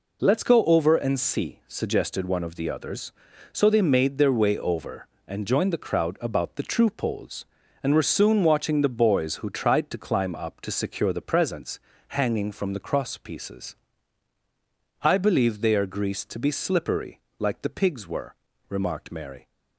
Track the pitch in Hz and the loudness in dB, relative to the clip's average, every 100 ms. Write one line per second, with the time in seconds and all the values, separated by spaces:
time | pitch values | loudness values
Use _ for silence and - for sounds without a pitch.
0 | _ _ 139 226 - 240 165 165 147 160 | _ _ 0 0 4 4 6 4 4 2
1 | 135 135 - - 80 - _ - 104 107 | 0 -2 -2 -2 -4 -8 _ -8 0 0
2 | 85 - 92 92 85 85 80 67 - 104 | 0 -4 -2 -2 -4 -6 -6 -6 -8 -10
3 | - _ _ - - - 214 214 180 127 | -10 _ _ -20 -14 2 4 4 4 4
4 | 135 135 143 120 104 104 90 82 71 65 | 2 2 2 4 2 2 -2 -2 -6 -14
5 | - _ - 101 101 131 190 170 - 95 | -16 _ -8 -6 0 2 2 -2 -2 0
6 | 85 95 120 101 87 - - - 226 - | 0 -4 -4 -2 -2 -6 -4 2 2 2
7 | 85 57 - - - _ _ _ 135 151 | -4 -4 -10 -14 -16 _ _ _ 2 2
8 | 143 - 214 214 170 151 - 151 143 117 | 2 4 4 4 4 2 2 0 0 4
9 | 117 95 80 - 107 - 120 139 151 113 | 4 4 0 -4 -6 -2 2 2 0 -10
10 | - 107 95 80 82 _ - - 104 - | -2 0 0 -4 -8 _ -6 -4 -4 0
11 | 101 87 - 165 147 78 67 - _ _ | 0 0 0 0 0 -4 -10 -14 _ _
12 | _ - 123 113 101 - 98 98 - 143 | _ -2 0 0 -2 -4 -4 -4 -2 -2
13 | 127 - - 80 - 62 - - _ _ | -2 -10 -10 -12 -12 -12 -16 -18 _ _
14 | _ _ _ _ _ _ _ _ _ _ | _ _ _ _ _ _ _ _ _ _
15 | 151 190 196 165 117 104 110 104 98 98 | 2 2 2 4 2 2 2 2 0 -2
16 | 101 98 - 120 135 - - 185 - 87 | -2 -2 -6 -4 -2 -2 -2 -2 0 -2
17 | 58 - _ _ 104 - - - 190 135 | -4 -14 _ _ -4 -2 -6 0 -2 -2
18 | 85 80 58 _ _ _ _ 98 95 78 | -6 -8 -8 _ _ _ _ -2 -2 -4
19 | - 82 71 67 _ _ _ | -8 -10 -10 -12 _ _ _